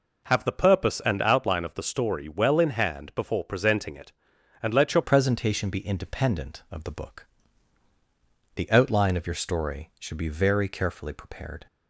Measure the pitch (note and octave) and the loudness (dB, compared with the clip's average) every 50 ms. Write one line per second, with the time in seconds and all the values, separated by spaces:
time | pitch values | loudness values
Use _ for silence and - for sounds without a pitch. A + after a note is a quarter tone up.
0 | _ _ _ _ _ - C3 - - - - - - F#3 G3 - - A2 - - | _ _ _ _ _ 0 0 0 0 -4 -4 2 4 4 4 6 4 -2 -2 0
1 | - A2 G2+ G2 G#2 G#2+ A#2+ C3 - G#2 F#2 F2 E2+ E2 _ - - - - - | -2 -2 0 2 4 4 4 4 4 0 0 0 -2 -4 _ -6 -6 -4 -2 -2
2 | A#2+ A2 F#2+ D2 C#2+ D#2 D#2 F2+ A2 C3 D3+ D#3+ E3+ D3+ A#2 G#2+ A2 F2 D2 C#2+ | 0 0 -2 -4 -6 -8 0 2 2 4 4 4 2 2 2 0 0 -2 -2 -6
3 | D2 D2 _ - A2 - A2+ G2 E2+ - G2+ F2 F#2 G#2+ G#2+ G#2+ - - C#2+ C#2+ | -14 -8 _ -8 -4 -2 -4 -4 -4 -4 -6 0 2 2 2 2 -2 -8 -12 -14
4 | C#2 - _ _ _ _ _ _ _ _ _ _ - A2 A2 C3 D3+ - - E3+ | -18 -20 _ _ _ _ _ _ _ _ _ _ -6 0 2 2 2 4 2 0
5 | - - C#3+ C#3 C3 C3 B2 - - G#2+ G#2 - - G2 F#2+ F#2+ - G2+ G2+ F2+ | 2 4 4 4 4 4 0 0 0 -2 -2 -2 -4 -4 -4 -4 -4 -4 -4 -4
6 | F#2+ - - - C3 C3 G#2 D#2+ C2+ C2+ - - _ _ F2 D#2 D2+ - D2 - | -4 -8 -4 0 0 0 0 -2 -4 -8 -14 -18 _ _ -12 -10 -8 -8 -8 -8
7 | - - _ - - _ _ _ _ _ _ _ _ _ _ _ _ _ _ _ | -12 -12 _ -20 -20 _ _ _ _ _ _ _ _ _ _ _ _ _ _ _
8 | _ _ _ _ _ _ _ _ _ _ _ - F2 - A2 A#2+ B2+ - A2 G#2 | _ _ _ _ _ _ _ _ _ _ _ -6 -2 4 4 4 4 6 4 2
9 | G2+ F#2+ F2+ F2 - E2+ D#2 - - - F2+ E2 D#2 D2 C#2+ C#2+ D2 _ _ _ | 4 4 2 0 -2 -4 -6 -6 -4 -4 -2 -2 -2 -4 -6 -8 -12 _ _ _
10 | - - D#2+ D#2 E2 D#2 D2 D#2 F#2+ G2 G2+ G#2 G2+ F#2+ - - F#2+ F2 - - | -12 -12 -6 -4 -4 -4 -2 2 2 2 4 2 0 -2 -4 -4 -4 -4 -4 -6
11 | - D2+ C#2+ - - _ - - - D2+ D2+ D#2 - _ _ _ _ | -10 -10 -10 -10 -14 _ -16 -14 -14 -14 -14 -14 -16 _ _ _ _